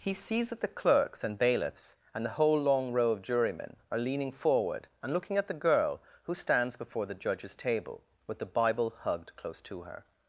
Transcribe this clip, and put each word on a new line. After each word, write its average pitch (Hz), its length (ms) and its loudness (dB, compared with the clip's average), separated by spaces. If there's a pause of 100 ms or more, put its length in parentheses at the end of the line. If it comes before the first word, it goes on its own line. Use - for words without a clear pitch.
He 190 120 -2
sees 233 340 -2
that 220 120 -6
the 208 60 0
clerks - 560 2
and 104 160 -4
bailiffs 113 600 0 (160)
and 113 100 -4
the 113 60 -2
whole 156 280 4
long 135 360 2
row 120 180 4
of 101 100 0
jurymen 113 540 -2 (160)
are 113 60 -2
leaning 135 340 -2
forward 120 560 0 (160)
and 131 80 -4
looking 180 240 -2
at 196 120 0
the 185 60 -8
girl 123 460 2 (240)
who 170 100 -6
stands 127 440 0
before 113 280 -6
the 95 80 -8
Judges' 98 400 -4
table 98 460 -4 (260)
with 110 140 -8
the 107 60 -4
Bible 113 540 0
hugged 87 360 -4
close - 240 -10
to 90 220 -12
her. - 240 -14 (240)